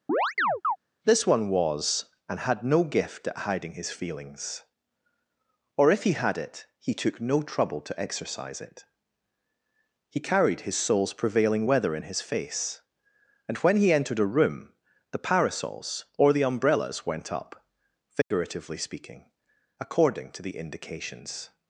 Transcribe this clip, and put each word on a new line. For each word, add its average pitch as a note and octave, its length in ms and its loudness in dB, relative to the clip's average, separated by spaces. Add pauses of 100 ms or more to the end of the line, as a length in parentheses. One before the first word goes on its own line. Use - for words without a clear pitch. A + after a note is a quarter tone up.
(1040)
This A3+ 220 6
one A2+ 220 4
was, D#2+ 580 2 (220)
and F#2 100 -4
had A#2+ 240 -2
no D3+ 220 4
gift A#2 420 -2
at - 120 -6
hiding F2 340 -4
his F2 180 -8
feelings; D2 720 -10 (1120)
or D3 140 8
if G#3 140 2
he G3+ 80 4
had A2+ 260 0
it - 280 -10 (120)
he - 160 -4
took - 260 -2
no C3+ 220 0
trouble A2 380 -2
to - 200 -10
exercise - 640 -8
it. - 220 -18 (1300)
He - 100 -4
carried F3 400 2
his G2+ 160 -6
soul's G2 360 2
prevailing A2 540 2
weather A2 300 2
in D#2 80 -6
his F#2 180 -8
face, - 600 -6 (680)
and A#2 100 -4
when F#3+ 180 4
he G3+ 140 6
entered C3+ 280 2
a G#2 80 4
room G2+ 460 0 (380)
the - 140 -8
parasols - 800 -2 (140)
or C#3+ 140 8
the C#3+ 120 2
umbrellas B2+ 640 0
went E2 260 -4
up - 320 -8 (460)
figuratively E2+ 680 -4
speaking - 540 -12 (480)
according - 540 0
to - 100 -16
the F#2+ 120 -8
indications. - 920 -12 (220)